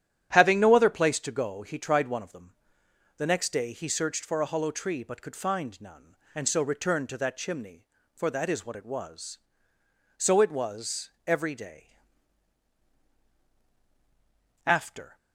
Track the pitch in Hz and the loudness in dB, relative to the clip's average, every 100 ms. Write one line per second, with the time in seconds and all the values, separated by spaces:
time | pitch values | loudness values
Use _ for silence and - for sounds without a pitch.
0 | _ _ _ 180 180 196 214 233 220 - | _ _ _ 6 8 6 8 8 6 4
1 | 160 - - 120 113 98 101 151 - 151 | 2 2 -6 -4 -4 -6 -10 -10 0 0
2 | 131 120 95 90 90 _ _ _ _ _ | 0 -6 -8 -18 -20 _ _ _ _ _
3 | _ _ 151 175 - 143 120 117 156 - | _ _ 0 0 0 -2 -4 -6 -6 -2
4 | 160 - - 160 147 160 156 - 196 156 | -2 -4 -6 -2 -2 -2 -4 -4 -6 -6
5 | 113 123 - - 190 190 131 104 101 156 | -8 -12 -12 -6 -4 -2 -6 -12 -18 -18
6 | 131 _ _ 156 135 165 143 143 180 160 | -20 _ _ -6 -2 0 0 -2 0 -2
7 | 131 123 131 - - 165 101 85 _ _ | -2 -4 -4 -4 -8 -8 -10 -16 _ _
8 | _ - 165 135 151 139 - 107 110 131 | _ -4 -4 -2 -2 -4 -6 -12 -8 -8
9 | 85 82 - - _ _ _ _ _ _ | -8 -12 -16 -16 _ _ _ _ _ _
10 | _ _ - 190 214 143 117 104 113 - | _ _ 4 6 4 2 -4 -6 -8 -8
11 | - _ - 160 156 127 95 78 _ _ | -10 _ -2 0 0 -6 -12 -14 _ _
12 | _ _ _ _ _ _ _ _ _ _ | _ _ _ _ _ _ _ _ _ _
13 | _ _ _ _ _ _ _ _ _ _ | _ _ _ _ _ _ _ _ _ _
14 | _ _ _ _ _ _ - 170 - - | _ _ _ _ _ _ 0 0 0 -16
15 | - _ _ | -18 _ _